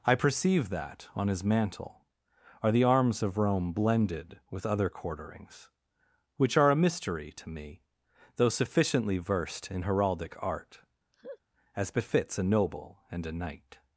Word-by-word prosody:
I 125 Hz, -, +7 dB
perceive 145 Hz, +5 st, +2 dB
that -, -, -8 dB
on 100 Hz, +1 st, -1 dB
his 95 Hz, -2 st, -2 dB
mantle 105 Hz, -2 st, -1 dB, 0.6 s
are 110 Hz, -, +4 dB
the 120 Hz, +3 st, +5 dB
arms 125 Hz, -2 st, +4 dB
of 105 Hz, -2 st, -2 dB
Rome 100 Hz, -4 st, +1 dB
blended 105 Hz, -4 st, 0 dB
with 95 Hz, +2 st, -9 dB
other 105 Hz, -3 st, 0 dB
quarterings, -, -, -12 dB, 0.7 s
which 130 Hz, +1 st, +2 dB
are 145 Hz, -1 st, +8 dB
a -, -, +4 dB
mystery 140 Hz, -, 0 dB
to -, -, -14 dB
me, 75 Hz, -2 st, -13 dB, 0.5 s
though 120 Hz, 0 st, +4 dB
sufficiently 120 Hz, -, +1 dB
versed 90 Hz, -2 st, -4 dB
in 90 Hz, -2 st, -5 dB
heraldic 95 Hz, -4 st, -1 dB
art, -, -, -7 dB, 0.9 s
as -, -, -3 dB
befits -, -, -1 dB
a -, -, 0 dB
noble 105 Hz, +2 st, -1 dB
and 85 Hz, -1 st, -7 dB
a 80 Hz, -, -7 dB
knight." 85 Hz, -3 st, -10 dB
105 Hz, 145 wpm, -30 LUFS, 90-120 Hz, 0.9 s, are